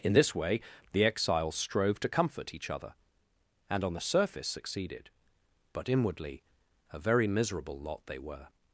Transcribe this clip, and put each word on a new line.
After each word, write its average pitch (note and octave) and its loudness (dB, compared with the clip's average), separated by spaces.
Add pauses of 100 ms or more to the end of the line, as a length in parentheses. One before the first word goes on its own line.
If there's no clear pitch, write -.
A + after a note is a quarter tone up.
In F#2+ 2
this C#3 8
way F2+ 0 (300)
the G2+ 6
exiles E2 2
strove G2+ 0
to - -2
comfort - -2
each - -10
other, - -6 (760)
and G2+ 0
on F2+ 0
the E2 -6
surface - 0
succeeded, - -8 (640)
but D#2 -6
inwardly F2+ 0 (480)
a D#2 -10
very A2 4
miserable G2 0
lot D2 -8
they C2+ -8
were. C#2 -12 (260)